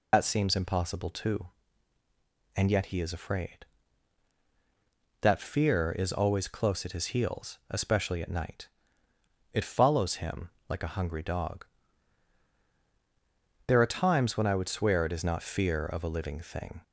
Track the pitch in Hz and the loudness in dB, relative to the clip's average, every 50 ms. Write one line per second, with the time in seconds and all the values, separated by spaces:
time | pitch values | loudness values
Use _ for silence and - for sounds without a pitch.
0 | _ _ - 107 - - - 110 101 95 - 95 92 - 98 90 87 - - 87 | _ _ 4 4 4 2 0 2 2 2 2 0 0 0 0 0 0 -2 -4 -6
1 | 85 85 - - - 110 107 104 92 87 _ _ _ _ _ _ _ _ _ _ | -6 -8 -8 -4 -2 -2 -2 -2 -6 -10 _ _ _ _ _ _ _ _ _ _
2 | _ _ _ _ _ _ _ _ _ _ _ - 98 98 101 98 98 - - 90 | _ _ _ _ _ _ _ _ _ _ _ 2 2 4 4 2 0 0 -2 -4
3 | 85 82 87 - - - 101 92 85 - - _ - _ _ _ _ _ _ _ | -2 -4 -6 -10 -6 -4 -4 -4 -4 -8 -10 _ -20 _ _ _ _ _ _ _
4 | _ _ _ _ _ _ _ _ _ _ _ _ _ _ _ _ _ _ _ _ | _ _ _ _ _ _ _ _ _ _ _ _ _ _ _ _ _ _ _ _
5 | _ _ _ _ - 107 98 - - - - 143 151 151 117 87 82 82 - - | _ _ _ _ 4 4 4 4 -2 -4 0 2 4 4 4 2 2 0 0 -2
6 | 95 87 - - 101 101 101 98 92 - - - - 104 95 - - 90 - 87 | -2 -2 0 2 2 2 2 0 -2 -6 -4 0 0 0 0 0 -6 -6 -6 -6
7 | - - - 123 117 - - - - - - _ _ _ - 104 - - - 98 | -6 -2 0 0 0 0 -2 -6 -10 -14 -16 _ _ _ -6 -6 0 2 0 0
8 | - - 90 85 82 - 90 85 78 - - - - - _ _ _ _ _ _ | 2 -2 -4 -4 -4 -4 -4 -4 -4 -6 -10 -16 -20 -20 _ _ _ _ _ _
9 | _ _ _ _ _ _ _ _ _ _ - 117 - - - - 123 139 151 135 | _ _ _ _ _ _ _ _ _ _ -4 -4 -4 -2 2 4 4 6 6 2
10 | 98 87 - - 95 85 - - 87 87 _ _ _ - 85 - - 80 - 98 | 0 0 -4 -6 -6 -6 -6 -8 -12 -14 _ _ _ -8 -6 -6 -6 -6 -4 -2
11 | 90 85 82 78 78 - 87 90 82 - - 90 - _ _ _ _ _ _ _ | -2 -2 -4 -6 -4 -2 -2 -2 -2 -4 -6 -12 -18 _ _ _ _ _ _ _
12 | _ _ _ _ _ _ _ _ _ _ _ _ _ _ _ _ _ _ _ _ | _ _ _ _ _ _ _ _ _ _ _ _ _ _ _ _ _ _ _ _
13 | _ _ _ _ _ _ _ _ _ _ _ _ _ - 127 120 117 117 - - | _ _ _ _ _ _ _ _ _ _ _ _ _ 4 6 6 6 4 2 0
14 | - 185 175 143 127 113 - - 107 104 98 95 92 - - - 110 107 95 87 | 2 4 4 4 2 2 2 2 2 2 2 2 0 -4 -4 0 2 4 4 4
15 | 82 82 87 82 90 87 85 - - - - - 98 90 80 76 78 - - 82 | 2 0 -2 -2 0 -2 -2 -2 -4 -4 -2 0 0 2 0 0 -2 -4 -4 -4
16 | 87 82 80 82 78 73 71 78 82 - - - - - - - - _ | -4 -2 -4 -4 -4 -4 -8 -8 -10 -8 -8 -8 -8 -8 -12 -14 -16 _